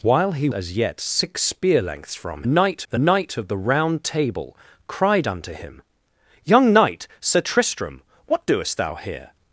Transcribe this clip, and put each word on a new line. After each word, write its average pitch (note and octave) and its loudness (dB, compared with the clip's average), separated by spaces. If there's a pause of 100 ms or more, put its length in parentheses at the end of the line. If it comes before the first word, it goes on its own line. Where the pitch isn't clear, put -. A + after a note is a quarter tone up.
While D#3 4
he D3 0
as F2+ -6
yet G#2+ -2
six - -4
spear E3+ 2
lengths D2+ -8
from D#2 -8
knight F3 2
the - -2
knight E3+ 0
of G2+ -6
the G2+ -2
Round D3+ 0
Table G2+ -4 (300)
cried G3 2
unto F2+ -6
him: C#2+ -14 (640)
'Young A3+ 6
knight, D#3 2 (120)
Sir - 2
Tristram, E2 -2 (240)
what - -2
doest G2+ -2
thou D#2+ -4
here? C2 -12 (200)